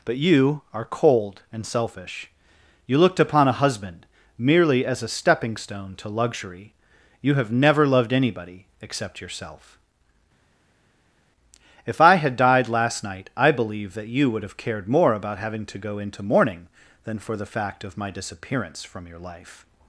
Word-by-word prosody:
But 115 - -5
you 140 -2 +3
are 110 +1 -8
cold 115 - +1
and 110 0 -10
selfish; 100 -6 -7 0.6
you 130 - +1
looked 185 +2 +4
upon 150 -2 +4
a 130 -1 0
husband 105 -11 -2 0.3
merely 140 0 +3
as 130 -2 -5
a 115 - -5
stepping 150 - +1
stone 100 -2 -12
to 110 - -13
luxury; 105 -3 -6 0.5
you 140 +3 +1
have 125 -6 -2
never 150 +4 +5
loved 130 -2 +2
anybody 95 -8 -3 0.2
except - - -9
yourself. - - -14 2.1
If 115 - -7
I 170 +4 +10
had 145 -8 -1
died 130 0 +4
last 115 0 -1
night 95 -2 -12
I 145 +5 +5
believe 105 -7 -4
that 110 0 -11
you 135 +2 +1
would 110 -2 -5
have 100 - -14
cared 105 -4 -7
more 155 +1 +4
about 105 0 -8
having 110 -1 -7
to 100 - -13
go 105 -1 -9
into 100 0 -11
mourning 85 -3 +1 0.4
than 110 -1 -7
for 110 +2 -8
the 105 - -9
fact 100 0 -7
of 95 - -15
my 100 -1 -8
disappearance 95 0 -8
from 90 -2 -16
your 85 0 -19
life. 90 0 -18
115 Hz, 165 wpm, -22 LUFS, 100-130 Hz, 2.1 s, I